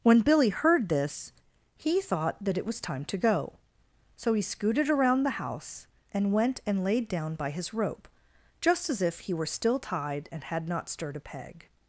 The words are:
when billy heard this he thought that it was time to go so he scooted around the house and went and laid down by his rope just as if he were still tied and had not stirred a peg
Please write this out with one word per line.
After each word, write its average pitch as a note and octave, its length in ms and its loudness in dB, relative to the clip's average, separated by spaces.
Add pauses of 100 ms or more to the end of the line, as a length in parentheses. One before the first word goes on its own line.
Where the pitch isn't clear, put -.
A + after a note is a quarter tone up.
when A#3 180 8
billy C#4+ 280 6
heard D4 400 2
this C#3+ 440 -2 (420)
he E4+ 260 0
thought D#3+ 420 -2
that F#3+ 140 0
it - 80 -4
was A3 140 -6
time D3 260 -6
to - 120 -6
go F3 360 0 (640)
so - 180 0
he G#3+ 80 2
scooted A3+ 480 0
around C4+ 340 2
the C4 160 0
house - 460 -10 (260)
and G3+ 200 0
went A#3 340 2
and G3 180 0
laid G#3+ 240 0
down D#3+ 280 -4
by C#3+ 140 -4
his E3+ 220 -8
rope G#3+ 360 -4 (520)
just - 300 2
as A3 100 -2
if F3 200 0
he - 140 -4
were D#3+ 120 -2
still - 320 0
tied D3 520 -6
and D3 140 -10
had E3 240 -4
not F3 220 -4
stirred C#3+ 260 -8
a D3 40 -8
peg - 500 -16 (180)